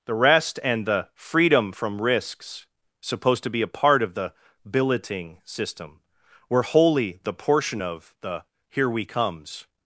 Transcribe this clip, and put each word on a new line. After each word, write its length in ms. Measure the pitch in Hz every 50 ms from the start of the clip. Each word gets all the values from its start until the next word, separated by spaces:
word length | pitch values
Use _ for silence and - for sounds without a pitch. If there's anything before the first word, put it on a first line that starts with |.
| _
The 80 | - 113
rest 460 | 110 123 139 156 160 156 - - - -
and 220 | 131 117 113 104
the 220 | 107 104 95 87 _ _
freedom 580 | _ - - - 165 170 170 147 127 107 98
from 320 | 92 - 117 107 101 104
risks, 640 | 110 120 127 107 - - - _ - - - - - _ _ _ _ _ _ _
supposed 420 | - - - 104 - 131 127 113 -
to 60 | 123
be 100 | 117 117
a 60 | 107
part 360 | 95 - - - 143 143 131
of 120 | 113 95 87
the 180 | 101 95 90 _ _ _ _ _ _ _ 104
"billeting" 720 | 95 131 135 135 127 113 - - 101 92 85 82 80 _ _
system, 560 | - - - 107 - - - 85 76 76 _ _ _ _ _ _ _ _ _ _ _
were 140 | 120 123
wholly 580 | 120 - - 156 165 165 156 139 117 95 87 -
the 100 | _ 107
portion 500 | 95 - - - 147 151 139 - 131 107
of 340 | 92 87 85 80 _ _ _ _
the 220 | - 98 87 80 - _ _ _ _ _
"Here 200 | - 139 135 123
We 160 | 117 113 101
Comes." 600 | - - 120 117 101 85 80 76 - - - - _ _ _ _